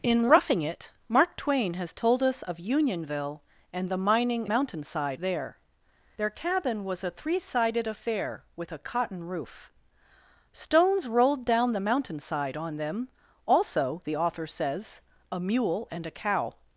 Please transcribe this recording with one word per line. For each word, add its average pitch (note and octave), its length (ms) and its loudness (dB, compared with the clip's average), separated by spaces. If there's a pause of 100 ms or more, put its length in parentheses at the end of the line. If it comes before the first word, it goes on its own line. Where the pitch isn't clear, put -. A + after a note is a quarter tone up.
In A#3 220 4
"Roughing B3 380 6
It" - 300 -6 (140)
Mark - 300 2
Twain A#3+ 380 0
has F3+ 180 -6
told A#3+ 300 2
us C4 180 0
of E3+ 180 -6
Unionville E3 840 -2 (280)
and F#3 160 -4
the F#3 120 -2
mining A3+ 520 2
mountainside D#3 720 -2
there. D#3 440 -4 (580)
Their G#3+ 140 -2
cabin D4 520 -2
was F#3+ 200 -4
a F#3 80 -2
three E4+ 280 -2
sided A3+ 480 0
affair G3+ 560 -4 (140)
with E3+ 160 -6
a D3 60 -8
cotton G#3 440 -4
roof. E3+ 480 -8 (800)
Stones F4+ 560 4
rolled B3 380 2
down A#3+ 280 2
the G3+ 140 -2
mountainside D3+ 680 -2
on D#3 200 -4
them; E3 320 -4 (380)
also, F3+ 580 2
the D3+ 120 -2
author E3 300 -2
says, D#3 560 -4 (280)
a F#3 80 -4
mule G3+ 520 0
and E3 160 -6
a D#3+ 40 -8
cow. F3 440 -2 (220)